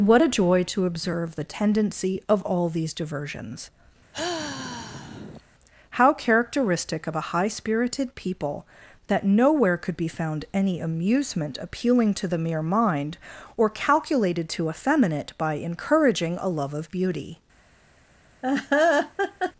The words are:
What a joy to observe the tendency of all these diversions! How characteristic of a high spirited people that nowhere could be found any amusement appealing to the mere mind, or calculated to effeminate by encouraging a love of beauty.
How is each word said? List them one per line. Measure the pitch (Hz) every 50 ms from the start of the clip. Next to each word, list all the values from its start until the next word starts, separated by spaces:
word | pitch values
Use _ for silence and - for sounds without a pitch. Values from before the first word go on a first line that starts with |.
What | 208 202 226 247
a | 320 277
joy | 247 - 185 175 180 180 180
to | - - 202 185
observe | 180 170 165 - 180 170 170 170 165 160
the | - 147
tendency | - - - 208 208 208 214 214 202 - - - 185 190 - _ -
of | 214 196 -
all | - 190 175 175 170
these | 160 165 160 156 -
diversions! | - 165 151 156 139 147 147 - - - - 117 - - - _ _ _ _ _ _ _ _ _ - 320 359 349 320 302 294 277 262 262 254 240 240 220 - - - - - - - - - - - _ _ _ _ _ _ _ - _ _
How | - - 247 277 285
characteristic | - - 247 220 226 240 - - 285 262 196 175 160 - - 170 156 -
of | 170 156
a | 160 147 -
high | - 170 190 214
spirited | - - _ 220 220 226 247 240 - - 269 247 _
people | - - 185 185 - 156 143 143 - - _ - - - - - - _ -
that | 202 - -
nowhere | 196 196 214 247 285 320 294 233 185 175
could | 170 - - 170
be | - 170 160
found | - - 165 156 156 151 143 - -
any | 196 196 196 180 156
amusement | - 160 160 160 170 196 240 277 277 - - 180 147 151 - -
appealing | - - - - - 240 247 247 226 208 196
to | - -
the | 175 175 165
mere | 160 165 165 156
mind, | 156 160 185 220 233 202 160 143 143 151 160 - - - - - - - -
or | - 226 214
calculated | - - - - 285 320 302 - 311 254 208 180 175 170 165 160
to | - - 165 156
effeminate | 156 - - 262 302 320 233 170 156 143 - - -
by | - 160 156 151
encouraging | 147 - 165 170 - - - 302 320 311 262 190 - 175 165 175 185
a | - 190
love | 170 151 139 139
of | 143 151 160 -
beauty. | - 180 185 185 165 151 - - 165 _ _ _ _ _ _ _ _ _ _ _ _ _ _ _ _ _ _ _ _ _ - 254 277 277 - - 277 294 320 339 294 294 - - _ - 403 381 - _ 359 349 _